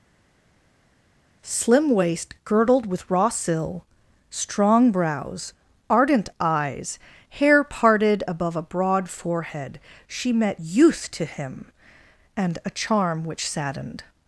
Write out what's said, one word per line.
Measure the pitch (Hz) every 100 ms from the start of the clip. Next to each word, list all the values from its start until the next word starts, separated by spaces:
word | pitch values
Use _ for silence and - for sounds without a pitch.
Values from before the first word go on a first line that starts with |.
| _ _ _ _ _ _ _ _ _ _ _ _ _ _
Slim | - - - 247 311
waist | 214 175 165 - -
girdled | - 214 226 254 220
with | 180 -
raw | 180 220
sill, | - - 160 160 175 _ _ _ _ _
strong | - - - 202 226 247
brows, | 185 165 143 - 180 - _ _ _ _
ardent | 220 277 269 - _
eyes, | 170 156 143 - - - - - _
hair | - 285 294
parted | 277 - 226 214 214 208 -
above | 170 175 170
a |
broad | 165 180 185 190 180
forehead | - 175 170 160 147 131 113 - - _
she | - 247
met | 226 214 -
youth | 160 196 320 - -
to | -
him | 165 - 135 185 - _ _ - _ _ _ -
and | 185 160
a | 196
charm | - - 214 180 160
which | 160 156 -
saddened. | - 143 139 135 - - _